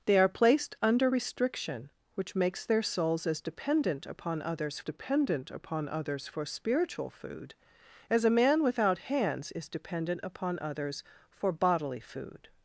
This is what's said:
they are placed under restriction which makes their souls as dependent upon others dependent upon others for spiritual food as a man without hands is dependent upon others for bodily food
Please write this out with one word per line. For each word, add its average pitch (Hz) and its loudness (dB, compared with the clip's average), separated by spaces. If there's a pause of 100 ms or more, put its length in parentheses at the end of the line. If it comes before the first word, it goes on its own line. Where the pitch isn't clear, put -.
they 202 6
are 190 8
placed 240 4
under 247 4
restriction 247 -2 (240)
which - -6
makes 185 0
their 220 2
souls 165 0
as 160 0
dependent 214 -2
upon - -6
others 156 -4
dependent 202 -2
upon - -6
others 143 -4
for 151 -6
spiritual 226 -4
food - -12 (540)
as 226 2
a 226 6
man 262 4
without 214 2
hands 180 -2
is 160 -8
dependent 170 -4
upon 180 -4
others 143 -6 (280)
for - 0
bodily 160 0
food - -12 (160)